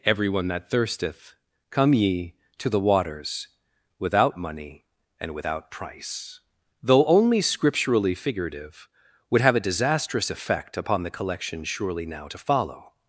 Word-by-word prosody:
everyone 100 -3 +2
that 90 0 -5
thirsteth, 120 -3 -2 0.3
come 135 +1 +4
ye 90 -7 +1 0.2
to 130 - -2
the 105 -4 +2
waters, 90 -7 0 0.5
without - - +3
money 75 -3 -11 0.3
and 80 0 -7
without 75 +1 -6
price' - - -10 0.4
though 130 +4 +7
only 210 +7 +6
Scripturally 120 - +2
figurative, 85 - -7 0.4
would 120 - +4
have 130 -1 +7
a - - +4
disastrous 120 - 0
effect - - -4
upon 100 -4 -1
the 85 - -7
collection 90 -4 -6
surely 85 0 -4
now 75 -2 -11
to - - -11
follow. - - -2
95 Hz, 135 wpm, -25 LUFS, 85-120 Hz, 0.5 s, though